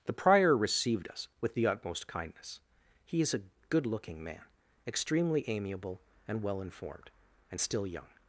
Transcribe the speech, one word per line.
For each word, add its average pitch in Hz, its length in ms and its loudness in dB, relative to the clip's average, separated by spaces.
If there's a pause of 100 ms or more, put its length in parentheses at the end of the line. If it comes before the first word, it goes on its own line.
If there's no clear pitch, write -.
The 127 80 -2
prior 185 440 8
received 107 520 0
us - 180 -12 (140)
with 113 120 -2
the 113 140 2
utmost 101 400 -2
kindness: - 520 -8 (460)
he 165 160 0
is 143 140 2
a 101 80 -4 (260)
good 156 160 2
looking 90 380 -4
man, 80 180 -10 (460)
extremely 156 600 0
amiable 98 540 -4 (260)
and 110 140 -4
well 101 180 -2
informed, 87 520 -10 (400)
and - 100 -6
still 101 260 -2
young. 85 220 -8 (200)